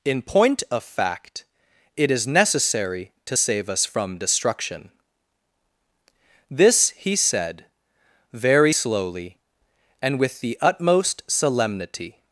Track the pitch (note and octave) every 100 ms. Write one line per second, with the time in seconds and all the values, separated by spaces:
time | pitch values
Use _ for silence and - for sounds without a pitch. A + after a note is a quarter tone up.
0 | - C3 - G3 B3 C#4 - A#2+ - -
1 | F#2 F2 - - _ _ _ _ _ -
2 | C#3+ C3 A#2 D#3+ G#3 C#3+ - A#2 F#2+ F#2
3 | F#2+ _ - C3 - G#2 G2+ F#2+ - A2+
4 | G2 F2+ F#2 - A#2+ - - E2 - _
5 | _ _ _ _ _ _ _ _ _ _
6 | _ _ _ _ _ C3+ G#3 A#3+ - -
7 | G3 G3 - G#2+ E2+ E2+ _ _ _ _
8 | _ _ _ A#2 B2+ C#3 D3+ D#3 A#2+ G#2+
9 | F#2 F2+ F2 _ _ _ _ _ _ _
10 | C3 C3+ C3 - A#2+ A#2 D#3 F3+ F3 F3+
11 | F#3+ - - - D3 A#2+ A2+ G2 F2 -
12 | E2+ _ _